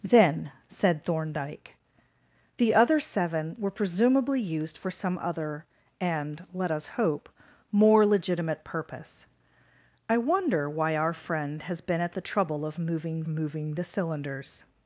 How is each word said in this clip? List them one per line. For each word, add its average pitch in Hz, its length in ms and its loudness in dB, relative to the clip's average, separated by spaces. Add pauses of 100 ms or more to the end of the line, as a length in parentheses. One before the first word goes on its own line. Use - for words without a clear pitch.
"Then," 160 480 6 (160)
said 170 380 0
Thorndyke, 156 720 -6 (800)
"the 226 160 2
other 247 260 6
seven 165 600 -2
were 202 100 -2
presumably 240 720 2
used 160 340 -2
for - 140 -6
some 180 300 -2
other 156 480 -6 (320)
and 156 440 -4 (120)
let 185 160 -2
us 156 260 -4
hope, 180 320 0 (420)
more 214 360 6
legitimate 170 560 0
purpose. - 640 -10 (840)
I 226 80 4
wonder 240 500 2
why 156 280 0
our 156 180 0
friend 151 480 -4
has 165 200 -6
been 170 200 -2
at 175 120 -4
the 190 80 -6
trouble 156 440 -2
of 151 140 -6
moving 160 480 -4
moving 151 480 -4
the 175 80 -4
cylinders." 147 840 -6 (200)